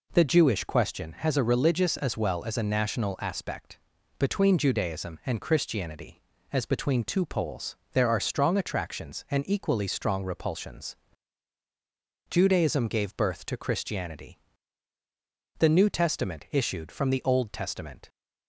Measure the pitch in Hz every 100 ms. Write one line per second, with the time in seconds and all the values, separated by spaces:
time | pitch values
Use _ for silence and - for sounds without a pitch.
0 | _ - 151 170 156 101 - 131 104 -
1 | 82 - 160 139 117 123 151 165 180 -
2 | 131 - 104 87 113 117 104 107 107 -
3 | 104 92 101 - - 78 _ - _ _
4 | _ _ 135 - 196 185 143 107 90 78
5 | 85 80 - 113 - 156 - 107 85 76
6 | 67 - _ _ _ 135 - 135 - 127
7 | 110 196 180 - 80 123 - - _ 123
8 | 123 113 - - 147 196 - 113 85 -
9 | 76 - - 143 - 196 - 113 101 -
10 | - 95 95 87 101 82 - 58 - -
11 | _ _ _ _ _ _ _ _ _ _
12 | _ _ _ 170 190 185 160 139 117 113
13 | 101 - 101 82 - 123 - 113 - 101
14 | 87 80 73 - _ _ _ _ _ _
15 | _ _ _ _ _ - 156 160 202 -
16 | 170 - 104 80 - 143 - 87 78 -
17 | 135 131 131 127 117 - 95 - 76 64
18 | - _ _ _